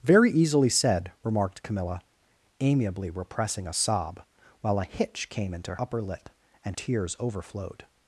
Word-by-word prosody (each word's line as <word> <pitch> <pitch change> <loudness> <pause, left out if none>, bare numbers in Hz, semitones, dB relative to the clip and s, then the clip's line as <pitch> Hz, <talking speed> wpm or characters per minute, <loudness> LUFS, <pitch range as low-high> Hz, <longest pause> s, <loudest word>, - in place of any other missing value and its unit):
"Very 215 - +9
easily 150 -6 +5
said!" 90 -4 +4
remarked 105 -4 -1
Camilla, 90 -4 -4 0.6
amiably 110 -10 +1
repressing 95 +3 -4
a 80 - -8
sob, - - +1 0.4
while 100 -2 +1
a - - -2
hitch - - -4
came 95 -4 -5
into 90 +1 -8
upper 120 -2 -3
lip, 95 -2 -9 0.3
and 100 -3 -7
tears 95 -3 -3
overflowed. 100 -5 -7
100 Hz, 140 wpm, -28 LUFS, 90-120 Hz, 0.6 s, Very